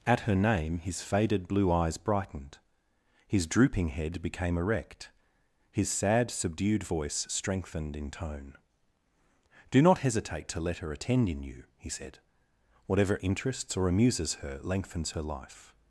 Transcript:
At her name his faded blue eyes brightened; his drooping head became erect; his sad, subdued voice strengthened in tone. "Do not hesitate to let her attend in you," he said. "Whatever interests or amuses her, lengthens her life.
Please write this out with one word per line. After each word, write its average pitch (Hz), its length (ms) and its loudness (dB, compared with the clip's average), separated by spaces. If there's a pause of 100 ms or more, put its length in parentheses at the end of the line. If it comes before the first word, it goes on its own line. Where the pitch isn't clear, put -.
At 120 160 4
her 104 140 2
name 90 440 2
his 85 220 -6
faded 101 460 0
blue 98 240 2
eyes 85 260 2
brightened; 95 600 -4 (720)
his 90 200 0
drooping 101 420 4
head 78 320 -4
became 87 360 -2
erect; 90 540 -4 (600)
his 98 180 0
sad, 110 420 2
subdued 98 520 0
voice 76 460 -4
strengthened 87 680 -4
in 73 160 -6
tone. 71 460 -10 (1120)
"Do 131 120 8
not 180 180 8
hesitate 101 500 -2
to - 100 -6
let 85 200 -2
her 80 120 -8
attend 113 380 0
in 71 140 -4
you," 64 220 -14 (120)
he - 120 -14
said. - 300 -12 (680)
"Whatever 98 340 4
interests 98 560 -2
or 92 100 2
amuses 92 480 2
her, 69 280 -10
lengthens 90 480 -4
her 82 100 -6
life. 76 520 -10 (160)